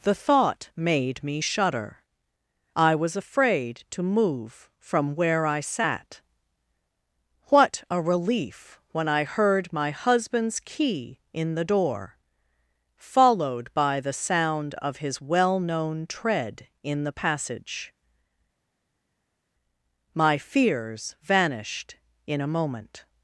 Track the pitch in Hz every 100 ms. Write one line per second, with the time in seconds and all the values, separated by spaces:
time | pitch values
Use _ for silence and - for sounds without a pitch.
0 | 196 202 - 285 185 101 - - 170 151
1 | 127 127 143 147 - - 190 123 104 -
2 | _ _ _ _ _ _ _ - 160 156
3 | 165 160 - - 262 170 120 120 _ -
4 | 180 208 208 131 110 - - _ - 170
5 | 143 143 170 160 156 147 - - 170 113
6 | _ - _ _ _ _ _ _ _ _
7 | _ _ _ _ _ 285 269 - - 180
8 | 165 180 175 240 151 - - - _ 160
9 | 156 151 147 - 208 190 175 156 147 143
10 | 247 240 226 240 226 - - - 294 165
11 | 117 127 _ - 160 160 170 202 165 104
12 | 95 _ _ _ _ _ _ _ _ _
13 | - 262 254 214 143 120 120 - 143 139
14 | 135 - - 175 160 156 147 - 143 139
15 | 147 127 139 175 185 190 170 165 160 160
16 | 160 - 226 190 113 - - _ 143 147
17 | 147 - 175 151 - 113 - - - _
18 | _ _ _ _ _ _ _ _ _ _
19 | _ _ _ _ _ _ _ _ _ _
20 | _ 165 156 147 - 277 247 135 113 110
21 | - - - 196 170 117 104 - - -
22 | _ _ - 143 143 165 156 117 107 -
23 | _ _